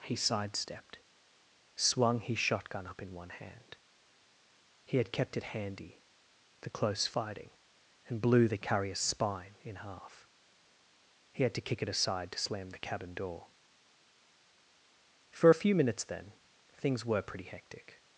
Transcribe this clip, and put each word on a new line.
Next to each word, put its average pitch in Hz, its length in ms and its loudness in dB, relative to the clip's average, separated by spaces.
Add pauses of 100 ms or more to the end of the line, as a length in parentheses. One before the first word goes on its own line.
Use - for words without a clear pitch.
He 127 120 -2
sidestepped, - 840 -4 (760)
swung 120 440 4
his 110 180 -2
shotgun 101 500 -2
up - 140 -12
in 95 120 -12
one 87 160 -12
hand - 480 -16 (1120)
he 139 60 2
had 120 160 0
kept - 240 -2
it 117 60 -4
handy 98 600 -8 (560)
the - 100 -8
close - 380 0
fighting 107 420 -6 (580)
and 117 140 -4
blew 120 280 8
the 107 80 0
carrier's 98 420 0
spine 98 600 -2
in 104 160 -12
half. - 500 -14 (1040)
He - 120 0
had 120 120 2
to 120 60 0
kick - 200 -4
it 104 60 -2
aside 95 460 -2
to - 40 -8
slam 95 340 -6
the 95 60 -14
cabin 92 360 -6
door. 90 340 -6 (1800)
For - 200 8
a 160 60 12
few 202 220 4
minutes, 127 280 2
then, 90 300 -10 (400)
things 123 320 -2
were 107 160 2
pretty 92 240 -10
hectic. - 560 -18 (180)